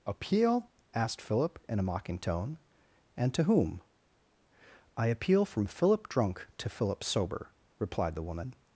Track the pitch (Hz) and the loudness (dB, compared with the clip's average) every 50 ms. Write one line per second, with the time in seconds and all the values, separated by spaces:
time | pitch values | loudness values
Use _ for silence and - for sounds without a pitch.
0 | _ - 101 _ - - 196 214 233 233 240 247 233 - _ _ _ _ - 113 | _ -8 -8 _ -2 0 2 4 4 4 2 0 -2 -6 _ _ _ _ -2 -2
1 | 113 110 - - - - 107 117 147 175 - - _ - 113 98 95 92 87 85 | -2 -2 -4 -10 -4 0 0 0 0 0 -4 -10 _ -4 -2 0 0 0 -2 -4
2 | - - 90 90 - 92 85 85 95 135 156 - _ _ _ _ _ _ _ _ | -4 -6 -8 -4 -2 -2 -2 -2 -2 -4 -8 -12 _ _ _ _ _ _ _ _
3 | _ _ _ - 123 127 - - 156 175 226 175 95 80 82 87 - _ _ _ | _ _ _ 0 0 0 2 2 2 4 6 4 4 2 -2 -10 -14 _ _ _
4 | _ _ _ _ _ _ _ _ _ _ _ _ - - - - _ _ _ - | _ _ _ _ _ _ _ _ _ _ _ _ -20 -20 -20 -20 _ _ _ 0
5 | 117 117 117 - - - 185 196 202 - - 110 101 92 - - 170 190 214 214 | 0 0 0 0 2 4 4 4 4 0 0 -2 -2 -2 0 2 4 4 4 2
6 | - - - 135 110 95 87 - - - - - - - - - 113 98 - - | 0 -2 0 0 0 0 -2 -6 -12 -16 -14 -10 -10 -10 -4 -2 -2 -2 -2 -2
7 | - - - 110 92 87 - - - - _ _ _ _ _ _ 107 95 - - | -4 -2 0 0 0 0 -4 -8 -8 -12 _ _ _ _ _ _ -6 -4 -2 -2
8 | 90 82 78 82 80 87 82 82 98 131 127 _ _ _ _ | -2 -2 -2 -4 -6 -6 -6 -6 -6 -8 -10 _ _ _ _